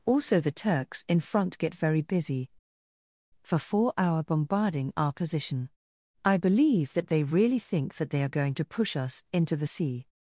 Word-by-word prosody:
Also 240 Hz, -5 st, +4 dB
the 150 Hz, -3 st, -1 dB
Turks 150 Hz, -5 st, -1 dB
in 170 Hz, 0 st, +4 dB
front 190 Hz, +3 st, -1 dB
get 165 Hz, +1 st, -3 dB
very 155 Hz, -2 st, +1 dB
busy, 145 Hz, -6 st, -2 dB, 0.9 s
for 170 Hz, -, 0 dB
four 210 Hz, -, +1 dB
hour 170 Hz, -3 st, +2 dB
bombarding 155 Hz, -1 st, -1 dB
our 150 Hz, -2 st, +1 dB
position. 145 Hz, -5 st, -3 dB, 0.6 s
I 195 Hz, 0 st, +5 dB
believe 190 Hz, -, +3 dB
that 170 Hz, 0 st, -1 dB
they 160 Hz, -2 st, +2 dB
really 205 Hz, -, +3 dB
think 180 Hz, -, -4 dB
that 155 Hz, -2 st, -4 dB
they 145 Hz, -1 st, 0 dB
are 140 Hz, -, 0 dB
going 140 Hz, -1 st, -1 dB
to 160 Hz, -, -2 dB
push 215 Hz, +3 st, -2 dB
us 130 Hz, -2 st, -2 dB
into 165 Hz, -2 st, +1 dB
the 150 Hz, 0 st, -3 dB
sea. 135 Hz, -4 st, -1 dB
160 Hz, 175 wpm, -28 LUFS, 145-195 Hz, 0.9 s, I